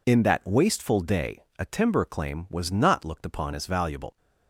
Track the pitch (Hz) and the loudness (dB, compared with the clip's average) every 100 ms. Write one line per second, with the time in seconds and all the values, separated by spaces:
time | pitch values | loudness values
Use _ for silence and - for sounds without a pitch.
0 | - 120 104 85 - 110 202 - - 107 | 4 4 4 2 2 2 2 0 0 0
1 | 85 95 62 50 _ - 90 - 233 180 | 2 0 -2 -8 _ -10 -8 -2 0 0
2 | 87 - 73 76 87 85 85 98 165 180 | -2 -4 -6 -6 -6 -6 -2 2 2 2
3 | 80 78 80 - 73 71 - 92 87 69 | -4 -8 -8 -6 -6 -6 -4 -2 -2 -4
4 | - _ _ _ | -10 _ _ _